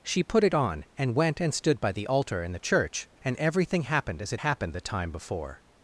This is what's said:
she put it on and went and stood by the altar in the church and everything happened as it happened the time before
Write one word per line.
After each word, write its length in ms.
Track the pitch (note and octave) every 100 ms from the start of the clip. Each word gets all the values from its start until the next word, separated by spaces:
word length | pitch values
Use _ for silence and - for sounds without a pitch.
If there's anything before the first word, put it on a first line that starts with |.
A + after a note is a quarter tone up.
she 200 | - F#3
put 200 | E3+ A3+
it 120 | G3+
on 300 | D#3+ A#2+ D#2 - -
and 180 | C3
went 240 | A#2 E3 D3
and 140 | E3+
stood 260 | - D#3+ C3
by 120 | G#2
the 160 | G2 G#2
altar 340 | C3+ C#3 F#2+
in 120 | E2+
the 120 | F2
church 420 | - F#3 G2 - - _
and 140 | C3+ B2
everything 460 | D#3 F3 E3+ F3+
happened 360 | C3 D3 - D#2+
as 140 | G#2
it 80 | B2
happened 360 | D3+ C#3+ F2+
the 80 | E2+
time 300 | - G2 E2+
before 520 | E2 - F2+ C#2 C2+ _ _